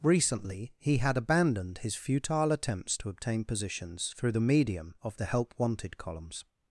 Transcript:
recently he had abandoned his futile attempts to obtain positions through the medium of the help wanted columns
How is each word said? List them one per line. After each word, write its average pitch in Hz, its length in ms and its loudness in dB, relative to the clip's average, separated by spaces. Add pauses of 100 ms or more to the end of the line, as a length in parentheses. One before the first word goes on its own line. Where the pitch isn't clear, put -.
recently 113 760 2
he - 180 4
had 131 180 2
abandoned 117 640 2
his 110 160 -4
futile 156 560 0
attempts - 480 -2
to - 100 -6
obtain 113 360 -2
positions 92 720 -6
through 120 140 0
the 110 80 2
medium 110 640 2
of 110 140 -8
the 120 80 -4
help 120 340 -2
wanted 117 380 -2
columns 82 460 -10 (280)